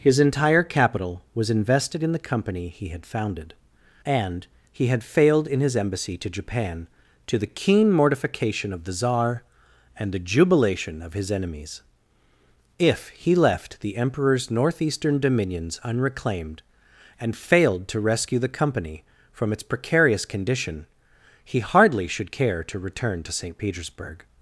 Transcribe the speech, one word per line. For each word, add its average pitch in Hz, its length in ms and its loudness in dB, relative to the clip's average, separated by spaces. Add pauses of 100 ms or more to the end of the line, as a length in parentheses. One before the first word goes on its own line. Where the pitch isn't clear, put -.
His 135 180 6
entire 147 440 4
capital 92 580 0 (140)
was 113 160 0
invested 123 500 2
in 160 100 0
the 165 160 -6
Company 92 420 -4
he 92 180 -10
had 82 180 -10
founded, 92 480 -8 (500)
and 98 440 -2 (240)
he 131 160 -2
had 123 160 0
failed 151 420 4
in 139 140 -2
his 135 160 0
embassy 98 440 -4
to 107 100 -6
Japan 90 580 -6 (400)
to 120 100 0
the 104 160 -4
keen 208 380 4
mortification 139 800 0
of 85 140 -10
the 92 80 -6
Tsar 120 500 -2 (540)
and 101 160 -4
the 92 120 -6
jubilation 107 760 2
of 82 140 -12
his 101 180 -4
enemies. 80 480 -6 (1000)
If 160 300 2
he - 260 0
left 139 460 2
the 104 160 -6
Emperor's 131 520 0
northeastern 147 680 0
dominions 95 640 -2
unreclaimed 113 800 -4 (580)
and 117 160 -4
failed 110 540 2
to 113 100 -4
rescue 113 400 0
the 127 160 -2
Company 98 480 -4 (300)
from 107 180 -2
its 107 120 -4
precarious 131 600 2
condition, 98 640 -4 (560)
he - 160 -2
hardly 123 480 4
should 92 240 -6
care 95 320 -2
to - 160 -8
return 92 440 -4
to - 100 -10
Saint 85 260 -10
Petersburg. 85 680 -8 (140)